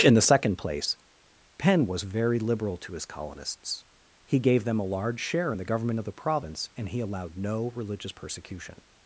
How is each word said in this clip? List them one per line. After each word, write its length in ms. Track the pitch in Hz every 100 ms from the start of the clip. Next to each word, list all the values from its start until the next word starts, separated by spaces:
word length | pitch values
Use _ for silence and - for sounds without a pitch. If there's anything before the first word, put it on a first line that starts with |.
In 120 | 156
the 60 | 113
second 340 | - 139 113
place, 420 | 92 85 73 - - - _ _ _ _ -
Penn 260 | 180 185
was 160 | 107 90
very 380 | 98 107 117 120
liberal 360 | 110 113 107 90
to 160 | -
his 120 | 85
colonists. 800 | - 80 76 71 71 - - - - _ _ _
He 140 | - 135
gave 240 | 123 123
them 160 | 107 110
a 60 |
large 340 | 95 95 110 117
share 340 | - 165 170
in 60 | 107
the 80 |
government 360 | 92 113 117 113
of 60 |
the 80 | 104
province 560 | - 156 151 - - - -
and 120 | 101
he 120 | 117
allowed 340 | 107 95 87
no 360 | 85 101 110 120
religious 380 | 120 104 101 98
persecution. 680 | - - - - 92 - - _ _